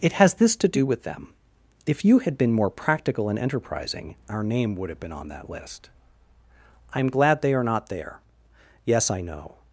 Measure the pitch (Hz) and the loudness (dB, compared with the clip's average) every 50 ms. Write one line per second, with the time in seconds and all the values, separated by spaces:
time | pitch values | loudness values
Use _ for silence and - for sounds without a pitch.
0 | - 165 - - 202 180 - - 226 226 - - - 185 - 139 135 135 120 - | 0 -2 4 6 6 6 6 4 4 2 4 2 2 2 4 2 2 2 0 -2
1 | - 80 73 73 73 - _ _ _ _ _ _ _ _ _ _ _ - 147 - | -4 -12 -12 -12 -14 -20 _ _ _ _ _ _ _ _ _ _ _ -4 -2 2
2 | - 202 254 254 - - 139 - 131 117 113 110 107 95 - - - - 156 156 | 6 6 6 6 4 0 0 2 2 2 4 2 2 0 -2 -2 0 0 0 0
3 | _ - - - 104 104 104 113 120 123 139 123 - - - 76 - - - - | _ -4 -2 -2 -2 -2 -2 -2 -2 -4 -4 -6 -6 -6 -8 -8 -8 -8 -10 -10
4 | - 80 82 _ _ - 107 107 107 107 117 123 120 107 101 90 95 85 80 - | -12 -14 -16 _ _ -8 -6 -4 -4 -2 -2 0 -2 -2 -4 -6 -8 -8 -10 -12
5 | 85 82 80 73 76 73 71 69 - - - - - - - - - - _ - | -12 -12 -12 -12 -12 -12 -14 -14 -14 -12 -12 -12 -12 -16 -18 -20 -20 -20 _ -20
6 | _ _ _ _ _ _ _ _ _ _ _ _ _ _ _ _ _ - - 139 | _ _ _ _ _ _ _ _ _ _ _ _ _ _ _ _ _ -10 -4 -4
7 | 131 131 131 131 139 151 156 151 - 139 135 131 120 117 113 107 - - 98 87 | -2 -2 2 2 4 4 2 2 2 0 0 0 0 0 -2 -2 -4 -6 -10 -10
8 | 73 - - - _ _ _ _ _ _ _ _ _ _ _ _ _ 117 117 117 | -10 -12 -16 -20 _ _ _ _ _ _ _ _ _ _ _ _ _ 0 2 2
9 | - - 104 92 87 87 78 76 76 - - _ _ _ | 2 0 -4 -4 -6 -8 -10 -12 -14 -18 -20 _ _ _